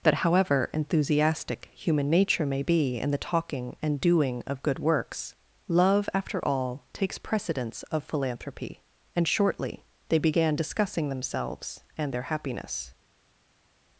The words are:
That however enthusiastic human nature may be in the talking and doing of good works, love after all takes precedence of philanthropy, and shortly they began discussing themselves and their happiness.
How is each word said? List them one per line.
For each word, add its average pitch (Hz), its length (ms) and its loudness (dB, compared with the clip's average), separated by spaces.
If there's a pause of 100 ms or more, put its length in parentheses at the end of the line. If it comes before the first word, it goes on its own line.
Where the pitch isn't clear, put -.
That 156 120 6
however 165 580 2
enthusiastic 151 1000 0
human 147 360 0
nature 175 360 4
may 139 180 -2
be 143 340 2
in 143 140 0
the 143 60 2
talking 131 640 -4
and 147 200 0
doing 147 460 4
of 135 160 -4
good 135 160 0
works, - 560 -2 (320)
love 190 460 4
after - 320 -2
all 131 460 -2
takes - 280 -4
precedence - 640 -4
of 156 200 -4
philanthropy, - 800 -6 (340)
and 170 120 2
shortly - 560 0 (260)
they 160 80 4
began 156 380 4
discussing 156 540 -2
themselves 127 760 -6 (140)
and 147 160 -2
their 127 100 -4
happiness. - 680 -6 (1040)